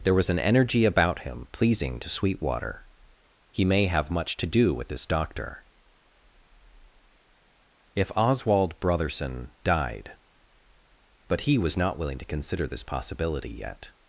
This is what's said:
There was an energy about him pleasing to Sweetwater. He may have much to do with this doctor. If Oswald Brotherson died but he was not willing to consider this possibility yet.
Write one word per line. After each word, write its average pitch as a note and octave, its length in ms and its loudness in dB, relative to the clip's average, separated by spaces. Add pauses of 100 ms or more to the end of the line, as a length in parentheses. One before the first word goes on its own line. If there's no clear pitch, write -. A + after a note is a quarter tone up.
There F#2 100 2
was F#2 160 4
an F2 100 2
energy A#2 460 4
about F2 340 2
him A#1+ 340 -10
pleasing D#2 480 0
to - 100 -8
Sweetwater. C#2 800 -2 (640)
He G2 120 0
may F#2+ 220 4
have D#2 240 0
much E2+ 280 -2
to - 80 -2
do F#2+ 280 4
with B1 140 -6
this - 180 -4
doctor. - 600 -4 (2250)
If G2 200 0
Oswald G#2 640 2
Brotherson C#2+ 680 -2 (140)
died C2 480 -2 (1160)
but F2 120 0
he C#3+ 160 2
was E2+ 200 2
not F2+ 200 0
willing C#2+ 200 -4
to - 80 -10
consider D2+ 420 -2
this - 160 -4
possibility D2 680 -4
yet. - 420 -12 (160)